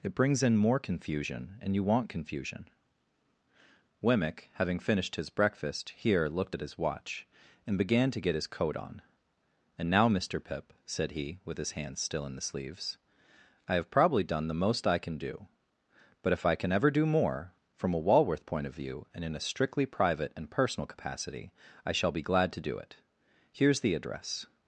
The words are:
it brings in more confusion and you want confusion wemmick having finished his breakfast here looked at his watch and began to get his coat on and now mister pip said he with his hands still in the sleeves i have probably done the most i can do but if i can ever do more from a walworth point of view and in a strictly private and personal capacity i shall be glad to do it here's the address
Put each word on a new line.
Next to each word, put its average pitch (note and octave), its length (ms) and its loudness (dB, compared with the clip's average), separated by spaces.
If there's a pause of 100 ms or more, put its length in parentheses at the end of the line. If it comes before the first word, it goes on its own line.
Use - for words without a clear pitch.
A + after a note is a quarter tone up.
it G2 120 -4
brings C3 260 4
in A#2 160 6
more A2+ 220 4
confusion D2+ 800 -4
and G2 140 -2
you G2 80 2
want A2 260 2
confusion - 580 -8 (1400)
wemmick G#2 500 2
having F2 260 0
finished G2+ 360 0
his D#2 140 -6
breakfast - 680 -2
here F2+ 320 2
looked E2+ 280 -2
at D#2 80 -8
his D2 180 -10
watch - 480 -4 (400)
and G2+ 100 0
began A#2 360 2
to A2 80 -6
get E2 160 2
his D#2 100 -2
coat D#2 300 -2
on G1+ 260 -10 (760)
and F2 140 -2
now G#2 160 6
mister F#2+ 320 0
pip - 340 -8 (120)
said D2 280 -4
he D#2 320 -6
with D#2+ 120 -6
his D2+ 160 -6
hands D2 280 -8
still D2 260 -4
in C2 100 -8
the C2+ 40 -10
sleeves - 560 -8 (720)
i F#2+ 80 0
have E2+ 160 0
probably C#3 320 4
done D#2 240 0
the D#2+ 80 -2
most G2 320 0
i F2 120 4
can D#2+ 200 -6
do C#2+ 300 -10 (760)
but F2+ 100 4
if F2 140 2
i E2 80 6
can F2+ 160 -2
ever A2+ 220 4
do D3+ 120 2
more F#2 480 0 (220)
from F#2 180 0
a D#2+ 120 0
walworth G#2+ 420 4
point D2 220 -4
of C2 60 -10
view C2+ 380 -8
and E2+ 120 -8
in D#2+ 100 -4
a D2 60 -8
strictly - 440 -2
private E2 520 0
and D#2 140 -10
personal E2 360 -2
capacity - 640 -10 (340)
i - 60 -2
shall F2 220 2
be E2 100 -2
glad F#2 300 2
to F2 80 -8
do C2+ 180 -4
it - 180 -16 (560)
here's C#3 280 4
the F#2 140 2
address - 520 -8 (220)